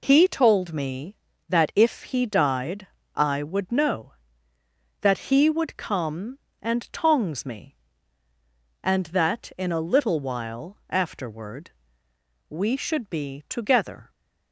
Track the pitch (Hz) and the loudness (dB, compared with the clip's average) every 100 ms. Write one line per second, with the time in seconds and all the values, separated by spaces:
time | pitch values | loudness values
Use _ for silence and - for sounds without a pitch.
0 | - 285 370 - 240 202 175 156 135 131 | 6 6 6 6 4 4 0 -4 -4 -6
1 | 156 - _ _ _ 175 156 - 233 - | -10 -14 _ _ _ 2 4 4 2 2
2 | - 254 233 185 143 131 135 202 - _ | -6 -2 0 2 2 0 -4 -8 -14 _
3 | _ - 147 143 147 190 185 240 302 139 | _ 0 0 0 -2 -4 -2 0 0 -2
4 | 120 _ _ _ _ _ _ _ _ _ | -10 _ _ _ _ _ _ _ _ _
5 | 202 190 - 269 302 311 320 - - 196 | 0 0 2 4 4 2 -4 -8 -4 -2
6 | 160 156 214 269 _ _ 233 240 - - | -2 -4 -8 -12 _ _ -4 -4 -4 0
7 | 320 294 190 143 135 107 - _ _ _ | 2 4 0 -4 -8 -10 -14 _ _ _
8 | _ _ _ _ _ _ _ _ - 190 | _ _ _ _ _ _ _ _ -2 0
9 | 160 175 165 226 - - 180 165 165 254 | 0 0 0 0 -10 -6 -2 -2 2 2
10 | 247 160 135 123 113 113 160 - _ 180 | 2 -2 -2 -4 -6 -8 -12 -16 _ -2
11 | 180 - 123 110 107 120 170 _ _ _ | -2 -6 -12 -10 -12 -12 -16 _ _ _
12 | _ _ _ _ _ 156 214 262 - 311 | _ _ _ _ _ -4 -2 -2 -2 -4
13 | 220 160 143 139 _ - 214 247 123 98 | -2 -6 -4 -8 _ -8 2 2 2 -12
14 | 110 _ _ _ _ | -18 _ _ _ _